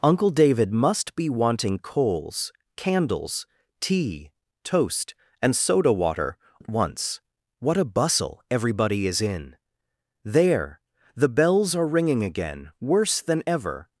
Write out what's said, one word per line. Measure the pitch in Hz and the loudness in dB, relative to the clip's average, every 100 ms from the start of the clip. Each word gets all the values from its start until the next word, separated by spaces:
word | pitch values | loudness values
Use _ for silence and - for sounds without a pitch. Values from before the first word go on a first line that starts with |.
Uncle | 147 175 202 | 4 4 2
David | 147 147 117 101 | 6 4 6 2
must | 110 139 208 - | 2 2 0 -4
be | - 160 | -4 -2
wanting | 120 117 117 104 95 | 2 2 2 -2 -2
coals, | - - 123 85 76 - - _ _ | -2 0 0 0 -4 -8 -10 _ _
candles, | - 190 185 147 82 76 - - _ _ _ | -8 -2 0 0 -2 -4 -10 -12 _ _ _
tea, | - 185 135 76 73 _ _ _ | -2 -2 -2 -6 -14 _ _ _
toast, | - 180 117 - - - _ _ | -2 0 0 -4 -8 -14 _ _
and | 123 | 0
soda | 127 - 190 151 | 2 2 4 4
water, | 98 85 78 71 - _ _ | 2 0 0 -6 -6 _ _
at | - | -6
once! | 110 87 - - - _ _ _ _ | -2 -2 -2 -8 -8 _ _ _ _
What | 123 175 | -2 0
a | |
bustle | 143 107 156 - 69 76 _ | 0 0 0 0 -2 -10 _
everybody | 123 117 104 107 104 95 | -2 0 0 0 0 0
is | 90 | -2
in! | 107 92 69 - _ _ _ _ _ _ | -2 -4 -10 -20 _ _ _ _ _ _
There! | 107 127 180 131 71 - _ _ _ | 0 2 2 0 -4 -12 _ _ _
the | - 139 | -2 0
bells | 120 165 190 202 | 4 4 2 0
are | 170 160 | -2 0
ringing | 165 165 127 | 2 2 0
again, | 101 82 82 71 73 _ | -2 -4 -6 -8 -16 _
worse | 127 190 214 - | 0 0 2 -2
than | - 160 | -2 -2
ever! | - 170 92 69 - _ | -2 -4 -4 -8 -14 _